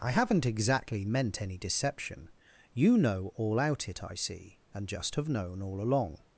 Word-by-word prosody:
"I 125 - 0
haven't 190 - +4
exactly 110 -2 +1
meant 115 -1 0
any 95 -3 -6
deception. - - -2 0.4
You 210 - +6
know 100 - +2
all 110 0 0
out 140 -5 +1
it, 90 - -9
I - - -9
see, - - -6
and 100 0 -7
just 105 +8 -4
have 150 +1 -1
known 95 -8 -3
all 95 0 -6
along." 130 +3 0
115 Hz, 180 wpm, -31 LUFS, 100-135 Hz, 0.4 s, You